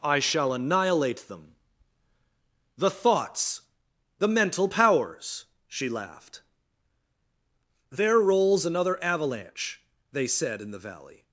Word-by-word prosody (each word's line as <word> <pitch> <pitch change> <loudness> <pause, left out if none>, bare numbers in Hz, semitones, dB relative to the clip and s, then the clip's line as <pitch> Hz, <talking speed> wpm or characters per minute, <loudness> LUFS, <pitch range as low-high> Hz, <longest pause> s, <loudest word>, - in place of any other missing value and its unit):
I 145 -1 +3
shall 140 -1 +1
annihilate 155 -1 0
them! 80 -6 -18 1.2
The - - +2
thoughts! - - 0 0.6
The 205 - +2
mental 205 -3 +2
powers!" 230 - +2 0.2
She - - -5
laughed. - - -11 1.5
"There 220 +3 +3
rolls 195 -2 +4
another 180 +1 -1
avalanche!" 150 - -4 0.3
they 135 -3 -2
said 110 -2 0
in 105 0 -12
the 100 - -12
valley. 95 -3 -17
170 Hz, 105 wpm, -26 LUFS, 125-195 Hz, 1.5 s, rolls